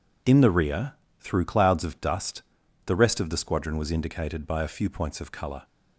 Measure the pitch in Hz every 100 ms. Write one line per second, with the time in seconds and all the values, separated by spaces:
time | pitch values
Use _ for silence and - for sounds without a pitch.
0 | _ _ - 139 123 87 76 76 139 _
1 | _ _ - 98 82 110 95 87 82 -
2 | 76 76 - - _ _ _ _ - 92
3 | 113 - 85 80 - 78 78 78 76 80
4 | 78 - 76 82 73 80 80 - 98 -
5 | 78 - 76 - 76 69 - _ _